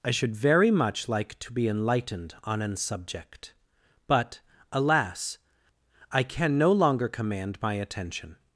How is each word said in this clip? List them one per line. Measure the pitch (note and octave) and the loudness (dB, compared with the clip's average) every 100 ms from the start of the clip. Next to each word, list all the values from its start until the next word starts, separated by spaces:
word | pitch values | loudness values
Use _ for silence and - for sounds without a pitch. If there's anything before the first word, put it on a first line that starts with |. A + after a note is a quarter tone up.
I | B2 | -2
should | A#2+ B2 | -2 -2
very | G#2+ C#3 E3 A3 | 0 4 6 6
much | G3+ A2 - - | 4 2 -2 -4
like | A2 G#2+ - | -2 -4 -10
to | - | -6
be | A#2+ A2+ | 0 0
enlightened | G#2+ A2 B2 B2 F#2+ E2 - | 2 2 0 -2 -8 -10 -12
on | - A2 | -6 -4
an | G#2+ | -4
subject. | F#2+ - G2 F2 F2+ - - - _ _ _ _ _ - | -4 -6 -6 -8 -12 -14 -20 -20 _ _ _ _ _ 2
But, | C3+ A#2 - _ _ _ | 2 2 -10 _ _ _
alas! | C3+ C#3+ D#3 G2+ - - - _ _ _ _ _ _ - | -2 2 2 2 -6 -10 -12 _ _ _ _ _ _ -4
I | C3 | -2
can | C3 - E3 C#3+ | -2 -2 0 4
no | D#3+ | 4
longer | G3+ D#3+ C3 A#2+ | 6 4 2 -2
command | - G#2+ G2 G2 F#2+ | -4 -4 -4 -6 -4
my | A2 | -4
attention. | G#2 G2+ - F2 - D#2+ - _ | -4 -6 -8 -8 -10 -12 -20 _